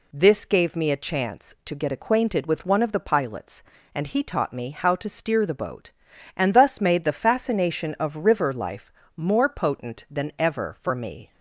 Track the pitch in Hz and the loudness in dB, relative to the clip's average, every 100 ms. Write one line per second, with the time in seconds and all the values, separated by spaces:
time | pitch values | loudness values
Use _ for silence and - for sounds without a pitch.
0 | _ 139 185 208 - 190 170 170 156 143 | _ 4 6 6 2 2 2 0 0 0
1 | - 151 117 - - - - 143 147 135 | -2 -4 -4 -6 -12 -10 -10 -4 -4 -4
2 | - 220 226 160 151 156 180 196 226 208 | 0 0 2 -2 -2 -4 0 0 2 -2
3 | - 147 123 104 - - - _ _ 139 | 0 0 0 -8 -10 -12 -12 _ _ -8
4 | 147 277 294 147 113 123 123 151 180 180 | -4 -4 -2 -4 -4 -6 -8 -2 0 0
5 | 208 - - 220 196 139 90 - - _ | -2 -4 0 0 0 -4 -8 -10 -18 _
6 | _ - - - 190 214 277 - 185 175 | _ -20 -16 0 6 6 6 4 2 2
7 | 165 - 220 254 - 214 175 - 156 - | 0 0 0 0 -2 0 0 -2 -6 -4
8 | 156 151 185 226 151 127 92 101 - _ | -6 0 2 2 0 -2 -6 -8 -16 _
9 | _ - 165 214 285 - 165 143 120 113 | _ -6 0 2 2 0 -2 -2 -8 -12
10 | - 143 147 - 165 139 90 - 180 127 | -8 -6 -6 -2 -2 0 -6 -6 -4 -4
11 | 113 73 - _ | -6 -10 -18 _